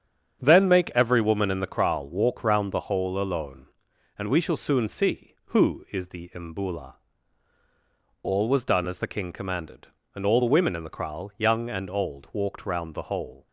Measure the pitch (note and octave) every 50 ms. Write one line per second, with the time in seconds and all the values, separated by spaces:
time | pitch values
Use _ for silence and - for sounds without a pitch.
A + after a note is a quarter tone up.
0 | _ _ _ _ _ _ _ _ B2 B2+ E3 F#3+ G3 F#3 F3+ F3+ F3 - - B2
1 | B2 A#2 B2 A#2 G#2+ G#2 G#2+ G#2 G#2 G2 F#2+ F#2+ F#2+ - - - G2 F2+ E2 D2
2 | C#2+ C#2+ D#2+ F#2+ A2 B2 - - - A2+ G#2+ G#2+ G2+ G2 F#2 F#2 - - G#2 F#2+
3 | F#2 F#2 F#2 F#2+ G2 G2 F2+ E2 D2+ C#2 C2+ C2+ C2+ _ _ _ _ _ _ _
4 | _ _ _ - G#2 G#2 B2+ D#3+ E3 - D#3+ - - - C#3+ B2+ A2+ G#2 - -
5 | G3 F#3+ A#2 - - _ _ _ _ _ - A3+ D#3+ G2 D#2 - - _ - F#2+
6 | F#2 - - F2 E2+ E2+ - F2 E2+ E2 D#2+ F#2+ G2 F#2 F2 D#2 C2+ C2 C#2 _
7 | _ _ _ _ _ _ _ _ _ _ _ _ _ _ _ _ _ _ _ _
8 | _ _ _ _ - G2 F#2+ G2 A2 A#2 C3+ C3+ - - G#2 F#2 F2+ F#2 F#2 -
9 | - - - G#2+ F#2 F2 E2+ - G2+ F#2 F#2 F2 D#2+ - - - - _ _ _
10 | _ _ _ G2 G2 G2+ A2 B2 B2 A#2 C3 E3+ F#3 C3 F2+ E2 E2 D#2+ - -
11 | F2 D#2 D2+ D#2+ F#2+ G2+ _ _ G#2+ A2 A2+ A2+ A#2 A#2+ A2 F#2+ G2 F2+ F#2+ G2+
12 | F#2+ D#2+ C#2+ C#2 - - - G#2 G2+ G2 - - - G#2 F2+ F2 E2 D#2+ D2+ E2
13 | D#2 - G2+ F#2 D#2+ C2 C2 C2+ _ _